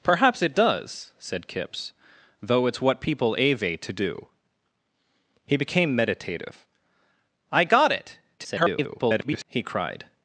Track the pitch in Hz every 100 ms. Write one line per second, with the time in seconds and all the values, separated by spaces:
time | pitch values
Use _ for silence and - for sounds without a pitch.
0 | - 175 254 - 170 143 220 98 - -
1 | - _ - 92 - 92 - - - _
2 | _ _ _ _ 104 123 123 - 131 127
3 | - 147 117 - 135 127 92 82 - 95
4 | 95 - - _ _ _ _ _ _ _
5 | _ _ _ _ - 143 143 180 170 120
6 | 110 92 - 85 - - _ _ _ _
7 | _ _ _ _ _ 147 170 240 302 127
8 | - - _ _ - - 90 85 143 -
9 | 120 110 - - - 123 - 104 78 50
10 | - _